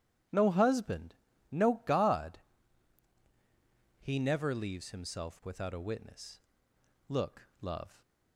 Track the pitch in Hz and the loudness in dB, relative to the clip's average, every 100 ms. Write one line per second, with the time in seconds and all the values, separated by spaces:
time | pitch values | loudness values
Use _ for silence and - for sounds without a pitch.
0 | _ _ _ 190 208 175 233 262 208 87 | _ _ _ 4 4 6 6 4 -2 -6
1 | 82 - _ _ _ 147 226 226 - 151 | -6 -20 _ _ _ 2 2 2 0 2
2 | 208 95 80 - _ _ _ _ _ _ | 4 2 -4 -14 _ _ _ _ _ _
3 | _ _ _ _ _ _ _ _ _ _ | _ _ _ _ _ _ _ _ _ _
4 | - 135 131 151 147 123 104 92 - 95 | -4 0 0 0 0 -2 -4 -6 -10 -10
5 | 90 98 82 - 92 87 92 87 92 110 | -8 -6 -8 -8 -12 -6 -6 -6 -6 -8
6 | - - - - _ _ _ _ _ _ | -8 -16 -18 -18 _ _ _ _ _ _
7 | - 139 90 - - _ 95 82 - - | -4 -2 -2 -6 -20 _ -6 -6 -8 -16
8 | _ _ _ | _ _ _